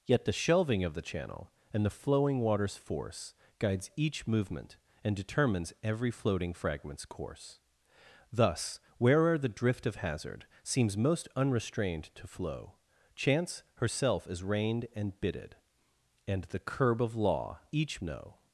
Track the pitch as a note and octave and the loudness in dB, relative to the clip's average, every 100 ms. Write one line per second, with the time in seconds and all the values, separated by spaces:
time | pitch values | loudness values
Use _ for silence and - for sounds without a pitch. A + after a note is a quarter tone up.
0 | - A#2+ - - - E3+ D#3+ G2+ F2+ D#2+ | 4 2 4 0 4 4 4 2 0 -2
1 | - D#2+ A1+ G1+ - _ _ A2 G#2 - | -6 -8 -8 -10 -14 _ _ 0 0 0
2 | - C#3 C#3+ C3+ A2+ G#2 G2+ - - D#2 | 0 2 4 2 2 2 0 -4 -6 -6
3 | G#1 - - _ _ _ G#2+ F#2+ - - | -6 -10 -16 _ _ _ 0 0 -4 -2
4 | D#3 - - A2+ G2 D#2 A1 - _ _ | -2 -2 0 2 2 -6 -10 -20 _ _
5 | A2 G2 F#2 - C#3 F#2 E2 - A2 A2 | -2 -2 -2 2 2 2 -4 -6 -4 -2
6 | B2 - A2+ F#2+ F2 E2+ F2+ D2 D2+ D2 | -2 0 0 0 -2 -2 -4 -4 -8 -12
7 | - - C#2 - - - _ _ _ _ | -12 -10 -10 -12 -18 -20 _ _ _ _
8 | - - _ A2 G#2+ D#2+ - - _ _ | -20 -20 _ 4 4 4 -8 -10 _ _
9 | A#2+ D3+ E3 D#3+ C3+ G2 A#2+ B2 B2 - | 6 8 6 2 0 2 0 2 -4 -4
10 | F2+ D2+ - - - - - - A2 G2+ | -4 -4 -8 -12 -16 -18 -4 2 2 4
11 | C3 E3 - - C#3 A#2+ - - G2 E2 | 2 2 -2 -2 0 0 -2 -2 -2 -2
12 | - - - - F2 B1+ G1+ _ _ _ | -8 -16 -16 -6 -6 -6 -12 _ _ _
13 | _ - C3 C#3+ F3 - _ - A#2 - | _ -2 2 2 0 -10 _ -4 -2 0
14 | C3+ F2 - F2 F#2+ G#2 A2 A2+ A#2+ G#2+ | 0 0 -4 -6 -2 0 0 -2 -4 -6
15 | G#2 - G2 - - - _ _ _ _ | -6 -2 -4 -2 -12 -20 _ _ _ _
16 | _ _ - F#2+ - F#2+ - - C3 A#2 | _ _ -4 -4 -4 -8 -6 0 2 4
17 | A#2+ A#2 G#2 D2 A1 - _ D3+ D#3 - | 0 2 2 2 -2 -10 _ -2 -2 -4
18 | F2 C2 - - _ | -6 -8 -12 -20 _